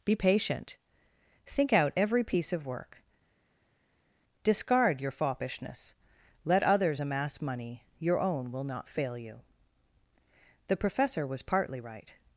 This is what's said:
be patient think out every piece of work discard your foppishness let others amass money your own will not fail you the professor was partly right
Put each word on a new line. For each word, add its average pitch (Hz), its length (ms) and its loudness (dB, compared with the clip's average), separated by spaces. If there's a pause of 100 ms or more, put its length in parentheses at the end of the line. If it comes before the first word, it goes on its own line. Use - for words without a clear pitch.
be 214 120 4
patient - 600 0 (680)
think 277 260 0
out 151 240 6
every 214 280 2
piece 175 300 2
of 151 120 -4
work - 380 -10 (1400)
discard 214 560 4
your 135 120 -4
foppishness 127 840 -4 (500)
let 175 180 4
others 175 400 2
amass 143 400 -2
money 120 440 -6 (160)
your 170 200 2
own 135 320 -2
will 131 120 -6
not 131 260 -8
fail 123 280 -4
you 113 220 -12 (1300)
the 190 80 0
professor 208 500 -2
was 131 160 -6
partly 185 380 -2
right 113 340 -16 (240)